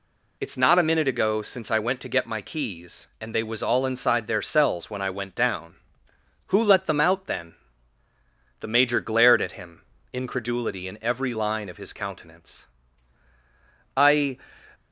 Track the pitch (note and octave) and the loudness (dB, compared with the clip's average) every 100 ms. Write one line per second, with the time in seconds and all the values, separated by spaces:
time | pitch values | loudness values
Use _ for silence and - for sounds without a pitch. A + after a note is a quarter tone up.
0 | _ _ _ _ C3+ C3 B2+ F3+ D#3+ E3 | _ _ _ _ -8 2 4 6 4 2
1 | C#3 A#2 A2 G#2+ G#2+ B2+ A2+ A2 A2 C3+ | 2 2 0 0 -4 -8 -2 -2 0 -4
2 | A#2+ B2+ A#2 A2 - D#3 B2+ E2+ E2+ - | -2 -2 -2 -8 -6 -6 -6 -8 -12 -14
3 | - _ A2+ A2+ A2 A2 A2 B2+ C3 B2+ | -16 _ -4 -4 -4 -4 0 0 0 -2
4 | C3 A#2+ G#2+ A2 - D3+ C#3 F2 - G2+ | 0 0 0 -4 0 2 2 0 -6 -4
5 | F#2+ F#2+ G2 G#2 A#2+ F#2 E2 - _ _ | -4 -4 -6 0 0 0 -10 -20 _ _
6 | _ _ _ _ _ G#3 G#3+ F#3+ - D3 | _ _ _ _ _ 2 6 4 4 2
7 | D#3+ F#3+ - F#2 E2 - _ _ _ _ | 2 0 -2 -6 -6 -20 _ _ _ _
8 | _ _ _ _ _ _ G#2+ A#2+ B2+ A#2 | _ _ _ _ _ _ 0 2 2 0
9 | F#2+ A2 A#2+ A#2 G2 - F2 E2 _ _ | 0 4 6 6 0 -8 -16 -18 _ _
10 | _ B2 B2+ C3+ A2+ A#2+ A2+ G2 F#2 G#2 | _ -6 -4 -4 -2 -2 -2 -4 -8 -4
11 | A#2 B2 C3 A2 G#2+ A2 G#2 F2+ G2 - | -4 -2 -4 -2 -2 -2 -6 -8 -10 -6
12 | G2+ F#2 F2 E2+ - - - _ _ _ | -8 -8 -16 -18 -18 -20 -20 _ _ _
13 | _ _ _ _ _ _ _ _ _ - | _ _ _ _ _ _ _ _ _ 4
14 | C#3+ D3 C#3+ B2+ - - - _ _ | 6 6 0 -4 -14 -20 -20 _ _